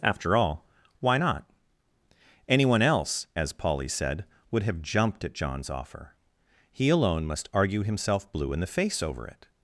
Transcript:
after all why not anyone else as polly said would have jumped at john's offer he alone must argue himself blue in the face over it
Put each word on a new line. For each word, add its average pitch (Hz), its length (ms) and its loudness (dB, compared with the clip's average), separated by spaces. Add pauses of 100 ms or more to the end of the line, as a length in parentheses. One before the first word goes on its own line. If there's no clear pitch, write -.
after 98 340 2
all 85 300 2 (340)
why 127 180 2
not 156 300 0 (1000)
anyone 131 340 4
else 120 540 2
as 80 180 -2
polly 69 340 -2
said 76 380 -4 (240)
would 110 140 0
have 87 180 -4
jumped 107 420 -2
at 73 100 -8
john's 69 360 -6
offer - 460 -10 (560)
he 135 180 0
alone 92 360 4
must 78 280 -6
argue 101 300 2
himself 101 480 -2
blue 69 220 -2
in 78 60 -2
the 90 80 -2
face 190 360 -2
over 60 240 -6
it - 200 -20 (160)